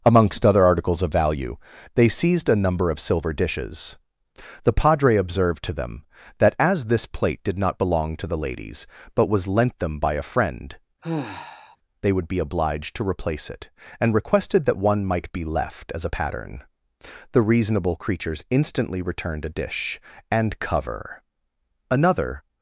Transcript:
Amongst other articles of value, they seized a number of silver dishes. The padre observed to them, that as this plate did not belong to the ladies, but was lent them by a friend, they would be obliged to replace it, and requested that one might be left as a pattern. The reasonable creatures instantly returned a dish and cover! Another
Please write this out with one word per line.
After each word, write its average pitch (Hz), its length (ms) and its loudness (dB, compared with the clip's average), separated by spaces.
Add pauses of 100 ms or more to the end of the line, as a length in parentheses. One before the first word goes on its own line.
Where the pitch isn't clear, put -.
Amongst 113 440 6
other 101 180 6
articles 87 380 2
of 82 80 -2
value, 73 460 0 (360)
they 120 160 6
seized 170 400 0
a 120 60 4
number 92 340 0
of 78 100 -2
silver 82 340 -2
dishes. - 640 -4 (640)
The 120 80 4
padre 139 460 4
observed 90 460 0
to - 100 -6
them, 60 320 -8 (320)
that - 200 4
as 160 280 0
this 113 200 2
plate - 380 -4
did 95 160 -4
not 95 200 -2
belong 80 380 0
to - 100 -8
the 82 100 -4
ladies, 60 500 -8 (260)
but 104 160 2
was 98 200 0
lent 117 300 0
them 78 200 -4
by 76 140 0
a 73 100 -4
friend, - 560 -4 (1200)
they 101 120 0
would 90 160 -2
be 92 100 -2
obliged 78 560 -2
to 95 140 -2
replace 82 400 -4
it, - 220 -14 (280)
and 117 160 2
requested 185 520 2
that - 100 2
one 101 280 0
might 90 280 -4
be 87 100 -6
left 78 480 -6
as 80 140 -8
a - 100 -4
pattern. 58 500 -8 (680)
The 123 100 6
reasonable 104 540 2
creatures - 560 -6
instantly 127 500 0
returned 85 440 -6
a 78 40 -6
dish - 500 -6 (300)
and 110 300 0
cover! - 640 -6 (640)
Another 127 540 0 (180)